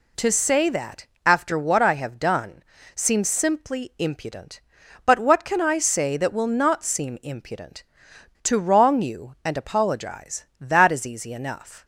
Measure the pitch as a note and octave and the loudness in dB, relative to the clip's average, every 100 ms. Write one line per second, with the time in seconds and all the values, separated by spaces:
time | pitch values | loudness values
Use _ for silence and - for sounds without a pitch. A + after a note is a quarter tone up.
0 | _ - A#3 A3 - C#4 E4 G3+ A#2 - | _ -4 0 0 2 2 2 -2 -8 -16
1 | - _ E3+ F3 - D#3+ D3 G3 A3+ D3 | -20 _ 4 4 2 -4 2 4 4 2
2 | B2 A#2 D#3+ E3+ G#2+ - _ _ - - | -6 -2 0 0 -4 -16 _ _ -16 -6
3 | - A3 G3 - D#4 D#4 - C4 B3 - | 0 0 0 -2 -2 -2 -6 -10 -10 -6
4 | E3 C#3+ A#2 G2+ - - _ _ - - | -6 -6 -12 -14 -18 -20 _ _ -20 -4
5 | - B3 A#3+ E4 - G4 D#4+ D#4+ - - | 2 4 4 2 2 -2 0 0 -2 0
6 | C#3 C#3+ F#3+ G#3 A3+ A#3 C#4+ D#4+ - - | -2 0 -2 -2 -2 0 0 0 -4 -6
7 | C#3 B2 - B2+ - G#2+ E2 - _ _ | -6 -8 -10 -12 -12 -14 -14 -20 _ _
8 | - - - _ - A3+ F3+ G3 B3 C#4 | -20 -20 -20 _ -2 -2 4 6 6 4
9 | D3 G#2 A#2+ - D#3+ C#3+ - G#3+ G#3+ B2+ | -2 -6 -14 -8 -6 -6 -4 -2 0 -2
10 | G#2 - - - _ _ C3 E3 F#3 C#3+ | -8 -14 -14 -14 _ _ 0 6 6 4
11 | B2 A#2 A#2 A#2+ C3+ A2+ - - | -6 -12 -12 -10 -10 -10 -14 -20